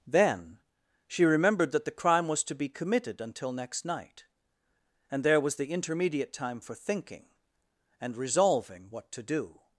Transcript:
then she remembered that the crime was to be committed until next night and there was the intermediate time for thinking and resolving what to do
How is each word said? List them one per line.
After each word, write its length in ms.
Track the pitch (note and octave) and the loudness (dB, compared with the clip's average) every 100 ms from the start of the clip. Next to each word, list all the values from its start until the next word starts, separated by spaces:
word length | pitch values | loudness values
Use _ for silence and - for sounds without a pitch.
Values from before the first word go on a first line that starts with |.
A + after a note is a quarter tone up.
then 540 | - D#3 G3+ G2 E2 - _ _ _ _ _ | 2 4 4 2 -8 -20 _ _ _ _ _
she 180 | - | 4
remembered 460 | E3 D#3 F3+ G#3 D#3 | 4 6 4 4 2
that 140 | D3+ | 0
the 60 | D3 | -4
crime 360 | - F3 E3+ E3 | -2 2 2 2
was 160 | D#3 | -2
to 100 | - | -4
be 140 | C#3 C#3+ | -4 -6
committed 520 | - F3 A#3 A#3+ G2 | -6 -2 -2 -2 -10
until 300 | A2+ - C3 | -12 -8 -8
next 340 | B2+ B2+ - | -6 -8 -8
night 400 | E3 D#3 E2+ - _ _ _ _ _ _ _ _ _ | -6 -8 -10 -20 _ _ _ _ _ _ _ _ _
and 140 | C#3 | 0
there 160 | D3 D#3 | 4 4
was 160 | C#3+ | 2
the 160 | - C#3 | -4 -4
intermediate 640 | F3 D#3+ D#3+ F#3 D3 B2+ | -4 -2 -2 0 -2 -6
time 260 | - B2+ A#2+ | -6 -6 -6
for 160 | - | -12
thinking 500 | A2+ - G#3 - D#2+ _ _ _ _ _ _ _ _ | -10 -4 -6 -6 -18 _ _ _ _ _ _ _ _
and 160 | B2+ | -10
resolving 760 | A#2 C3 D3 G3 C3+ G2+ F2+ F#2+ | -6 0 4 4 2 -2 -18 -14
what 200 | A2 - | -14 -12
to 100 | - | -14
do 380 | A2+ D#3 F#2+ - _ | -4 -4 -4 -14 _